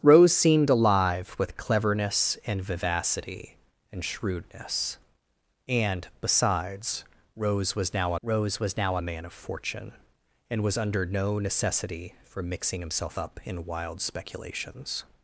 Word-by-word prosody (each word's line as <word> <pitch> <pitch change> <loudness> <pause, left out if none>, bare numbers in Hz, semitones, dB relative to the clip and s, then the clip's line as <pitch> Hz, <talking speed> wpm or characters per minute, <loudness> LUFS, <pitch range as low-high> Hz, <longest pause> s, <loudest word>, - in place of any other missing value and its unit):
Rose 160 +4 +11
seemed 155 -3 +6
alive 95 -6 +4
with - - -3
cleverness 105 -2 +2
and 100 -2 -1
vivacity 90 -2 -2 0.4
and - - -8
shrewdness, 90 -3 -3 0.7
and, 105 -8 0
besides, 100 +6 +2 0.3
Rose 100 -3 0
was 95 -3 -1
now 90 -4 0
Rose 110 -3 -1
was 100 -2 -2
now 95 -3 0
a - - 0
man 85 -1 -6
of 85 - -13
fortune, - - -7 0.6
and 115 -2 -1
was 105 0 +1
under 105 -4 -1
no 100 +2 -1
necessity 90 -3 -1
for 95 - -9
mixing 90 +1 -3
himself 85 -2 -3
up - - -7
in 85 -2 -8
wild 85 -1 -6
speculations. - - -6
100 Hz, 130 wpm, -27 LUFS, 90-105 Hz, 0.7 s, Rose